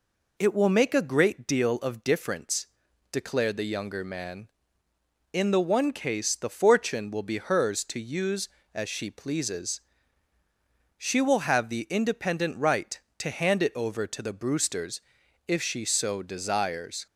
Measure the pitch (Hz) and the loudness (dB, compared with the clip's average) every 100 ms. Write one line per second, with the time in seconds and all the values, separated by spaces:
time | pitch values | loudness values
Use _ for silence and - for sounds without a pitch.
0 | _ _ _ _ 202 202 202 196 277 285 | _ _ _ _ 0 4 4 6 4 2
1 | 147 135 190 - 123 135 120 120 131 117 | 2 4 4 2 -2 2 2 2 -2 -2
2 | - 165 - 90 - - - _ _ _ | 0 0 0 -6 -4 -6 -6 _ _ _
3 | _ 135 - 131 113 104 107 104 101 98 | _ -8 -2 0 2 0 -4 -4 -4 -8
4 | 92 92 90 92 113 _ _ _ _ _ | -6 -8 -8 -10 -16 _ _ _ _ _
5 | _ _ _ 180 202 190 170 220 285 - | _ _ _ 0 2 2 4 2 2 -2
6 | 139 107 104 - 117 - 202 233 - 117 | -4 -2 -2 -4 -6 4 6 6 4 -6
7 | 104 104 101 107 - 185 117 98 - 120 | -4 -6 -4 -6 0 2 2 -2 -6 -8
8 | 113 165 190 196 - _ _ 110 107 - | -6 -4 -2 -4 -6 _ _ -8 -6 -6
9 | 107 - 135 156 120 90 90 - _ _ | -8 -8 -4 -4 -2 -4 -6 -8 _ _
10 | _ _ _ _ _ _ _ _ _ _ | _ _ _ _ _ _ _ _ _ _
11 | - 247 269 254 147 127 113 117 113 190 | 0 2 4 4 4 2 2 -6 -2 0
12 | 226 226 190 170 170 113 151 120 - - | 0 0 -2 -2 -2 0 2 2 -2 -14
13 | _ _ 160 - 170 196 165 123 113 110 | _ _ -8 -2 0 2 2 0 -4 -2
14 | 104 - 110 101 123 151 - 92 85 - | -6 -4 -8 -4 -2 0 0 -2 -6 -10
15 | _ _ _ _ - 170 - 123 110 - | _ _ _ _ -4 -2 -2 -4 -2 0
16 | 107 98 92 95 95 101 98 85 85 - | 0 -4 -6 -8 0 0 0 -4 -10 -12
17 | - | -14